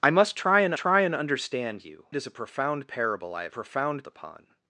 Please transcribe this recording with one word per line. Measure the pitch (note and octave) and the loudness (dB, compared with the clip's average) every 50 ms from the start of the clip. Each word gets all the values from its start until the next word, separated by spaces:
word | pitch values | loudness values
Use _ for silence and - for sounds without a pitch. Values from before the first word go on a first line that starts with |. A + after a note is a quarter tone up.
| - | 6
I | C#3+ | 6
must | D#3+ F#3 G#3 G#3 - | 6 6 4 4 0
try | - - F#3+ F#3+ G3+ | -2 2 4 4 6
and | G3+ F3+ E3 | 4 4 0
try | - - F3+ F#3 G3 | 0 2 4 4 4
and | G3 F3 E3 | 4 2 0
understand | C#3 D3+ C#3+ C#3+ B2 - - - B2+ B2 A#2 G#2+ G2 F2 | -2 -2 -2 -2 -2 -2 -4 -4 -4 -4 -4 -6 -8 -14
you, | D#2+ D2+ D#2+ - _ | -16 -18 -20 -18 _
It | - | -8
is | C#3 - | -8 -8
a | B2 | -8
profound | _ - A2+ - - - C3+ C#3+ D3 C#3+ C#3 | _ -12 -12 -8 -6 -4 -2 -2 -4 -4 -8
parable | - - B2+ A#2 A2+ G#2+ F#2+ F2+ F2 F2 | -8 -4 -2 0 0 -2 -4 -6 -8 -8
I | E2+ F2 | -8 -8
have | E2 | -8
profound | - A#2 G#2+ - - C3+ C#3 D3 D3 C#3 - | -8 -10 -12 -6 -4 -2 -2 -2 -4 -6 -10
upon. | - _ - - D#2 D#2+ - _ _ _ _ _ | -14 _ -16 -16 -16 -16 -18 _ _ _ _ _